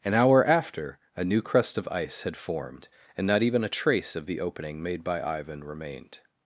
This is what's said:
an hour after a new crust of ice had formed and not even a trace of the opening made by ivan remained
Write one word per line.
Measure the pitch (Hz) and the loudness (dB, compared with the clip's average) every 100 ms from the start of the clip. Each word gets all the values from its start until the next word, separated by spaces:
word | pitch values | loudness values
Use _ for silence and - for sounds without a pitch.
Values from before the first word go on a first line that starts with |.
an | 101 | 2
hour | 110 127 131 | 4 8 8
after | 131 165 - - 71 - _ | 6 4 2 -8 -8 -10 _
a | - | -4
new | 90 110 | 2 2
crust | - 127 113 - | 4 2 4 -4
of | 90 | -4
ice | 87 78 - | -4 -4 -4
had | 95 | -6
formed | 76 - 80 65 65 - _ _ | -6 -6 -6 -6 -12 -20 _ _
and | - 98 | -4 2
not | 104 | 2
even | 117 117 | 4 2
a | 107 | -2
trace | - 156 110 - | -2 0 0 0
of | 82 | -4
the | 78 85 | -4 -4
opening | 90 - 78 78 | -4 -6 -10 -6
made | 87 87 | -6 -4
by | 87 85 | -4 -4
ivan | 71 78 76 73 | -2 -6 -8 -12
remained | 71 78 78 67 - - _ _ | -10 -10 -10 -12 -14 -20 _ _